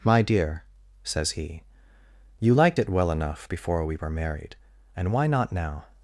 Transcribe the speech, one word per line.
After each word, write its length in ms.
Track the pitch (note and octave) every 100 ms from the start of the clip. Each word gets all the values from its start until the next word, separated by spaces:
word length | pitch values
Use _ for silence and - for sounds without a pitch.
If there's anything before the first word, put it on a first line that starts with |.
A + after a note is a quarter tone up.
'My 180 | A2+ A2+
dear,' 420 | G#2+ G#2+ D#2 D#2+ - - - -
says 280 | - - D2+
he, 320 | - D#2 D#2+ - _ _ _ _ - - _
'you 160 | A2
liked 260 | B2 E3+ F3
it 100 | G2
well 220 | F#2 F2
enough 400 | D#2 D2+ D2+ -
before 380 | F2 - E2+
we 100 | D#2+
were 140 | D#2 D#2+
married, 460 | D#2+ D#2+ D2+ D2+ - - - _
and 180 | - F2+
why 120 | A#2+ D3+
not 260 | C#3 A#2+
now? 320 | F#2 D#2+ D2 - _